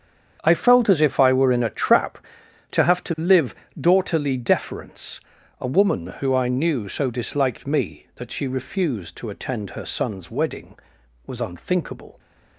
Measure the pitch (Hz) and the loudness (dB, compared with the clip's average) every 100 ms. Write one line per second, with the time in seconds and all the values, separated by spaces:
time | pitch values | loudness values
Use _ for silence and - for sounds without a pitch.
0 | _ _ _ _ - 175 - 247 226 156 | _ _ _ _ 2 4 6 4 6 4
1 | 151 - 131 131 131 123 117 - - - | 2 4 4 4 4 2 0 -4 2 2
2 | - - - - _ _ _ - 139 175 | 2 -12 -20 -20 _ _ _ 0 2 2
3 | - 160 170 185 127 - _ - 160 190 | 0 -4 4 4 4 -8 _ -2 2 2
4 | 180 160 143 131 123 180 - 92 78 - | 2 -2 0 -2 2 0 0 -10 -10 -12
5 | - - _ _ _ _ 127 156 208 110 | -12 -12 _ _ _ _ 0 2 2 0
6 | 85 - 135 127 123 127 170 139 101 - | -4 -4 -2 0 0 0 0 -2 -4 -4
7 | 135 120 110 143 135 - - 147 92 78 | -4 -4 -6 -2 -2 -2 -2 -2 -2 -8
8 | _ - 120 - 135 127 - 196 175 110 | _ -14 -12 -6 -4 -4 -4 -2 -2 -2
9 | 87 - 113 95 - 117 101 - 90 - | -8 -10 -10 -6 -4 -4 -4 -8 -8 -4
10 | 127 95 82 117 156 85 85 - _ _ | -2 -4 -6 -2 -2 -4 -14 -20 _ _
11 | _ _ - 117 110 85 - 180 - 127 | _ _ -12 -6 -6 -6 -2 -2 -2 -12
12 | - - _ _ _ | -12 -20 _ _ _